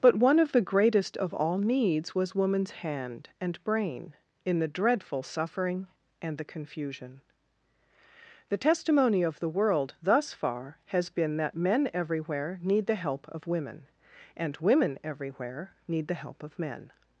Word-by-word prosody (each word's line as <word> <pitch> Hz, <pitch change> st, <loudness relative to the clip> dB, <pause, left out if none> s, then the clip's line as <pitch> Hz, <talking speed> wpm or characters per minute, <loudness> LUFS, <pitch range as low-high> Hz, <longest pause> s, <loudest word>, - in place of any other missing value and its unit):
But 250 Hz, -2 st, +9 dB
one 255 Hz, +8 st, +7 dB
of 320 Hz, -3 st, +4 dB
the 250 Hz, -, +6 dB
greatest 200 Hz, +1 st, +4 dB
of 185 Hz, -3 st, -2 dB
all 165 Hz, +5 st, 0 dB
needs 200 Hz, -9 st, +1 dB
was 185 Hz, 0 st, 0 dB
woman's 195 Hz, 0 st, +1 dB
hand 130 Hz, -7 st, -7 dB
and 175 Hz, -2 st, -5 dB
brain, 180 Hz, -, -2 dB, 0.3 s
in 180 Hz, -2 st, +1 dB
the 160 Hz, -1 st, +1 dB
dreadful 185 Hz, -, 0 dB
suffering 180 Hz, +6 st, -3 dB, 0.4 s
and 160 Hz, -2 st, -5 dB
the 155 Hz, -, -7 dB
confusion. 140 Hz, -4 st, -9 dB, 1.3 s
The 200 Hz, -, +1 dB
testimony 290 Hz, -, +4 dB
of 165 Hz, -3 st, -1 dB
the 165 Hz, -, -1 dB
world 170 Hz, -7 st, +1 dB
thus 210 Hz, -, +3 dB
far 125 Hz, +5 st, -5 dB
has 180 Hz, -3 st, -1 dB
been 160 Hz, -3 st, 0 dB
that 155 Hz, 0 st, -1 dB
men 200 Hz, -, +2 dB
everywhere 160 Hz, -1 st, -3 dB
need 200 Hz, +2 st, +2 dB
the 225 Hz, -, +3 dB
help 145 Hz, -8 st, -4 dB
of 160 Hz, -1 st, -11 dB
women, 170 Hz, -5 st, -4 dB, 0.5 s
and 155 Hz, -3 st, -4 dB
women 185 Hz, -, +4 dB
everywhere 140 Hz, +2 st, -8 dB
need 160 Hz, -2 st, -2 dB
the 175 Hz, -1 st, -3 dB
help -, -, -12 dB
of 150 Hz, 0 st, -13 dB
men. 150 Hz, -8 st, -7 dB
175 Hz, 155 wpm, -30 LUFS, 150-200 Hz, 1.3 s, But